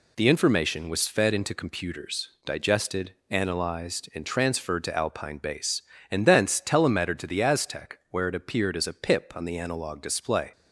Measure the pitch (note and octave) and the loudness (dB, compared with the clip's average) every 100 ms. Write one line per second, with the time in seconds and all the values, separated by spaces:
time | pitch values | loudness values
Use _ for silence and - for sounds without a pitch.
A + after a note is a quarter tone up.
0 | _ - A2 D#3+ E3 G2+ D#2 - E2 E2 | _ 2 4 6 6 6 2 -4 -4 -2
1 | - - G#2+ G#2 G2 - F#2 - F2+ D#2 | -2 2 2 2 -4 -6 -8 -6 -8 -8
2 | - - - _ - D2+ G2+ G#2 - G2 | -8 -10 -10 _ -6 -4 2 2 2 -4
3 | F2+ _ _ G2 F#2 F2 F2 E2+ F2 - | -6 _ _ 0 0 0 -2 -4 -6 -8
4 | - D#2+ D2+ - C3 B2 - F2 F2+ E2 | -10 -12 -4 0 2 0 -2 -2 -2 -2
5 | D#2+ - D2+ D2 D2+ D2 - - _ - | -2 -4 -10 -8 -8 -6 -6 -6 _ -20
6 | - G2 A2 E3 G2 - - D3+ D#3 G2 | -6 2 6 6 4 -2 2 4 4 4
7 | F2 E2+ F2+ F2+ B2 D3 - - - - | 0 -2 -4 0 2 0 -2 -10 -14 -20
8 | _ F#2 F2+ F2 - B2 G2 F2 E2 - | _ -2 -2 -4 -4 0 0 -2 -6 -6
9 | - D3 - F2 E2+ E2+ E2+ E2 D#2 D2 | 0 0 0 -8 -6 -4 -4 -6 -6 -8
10 | - - - G#2 C#2 _ _ | -6 -6 0 0 -2 _ _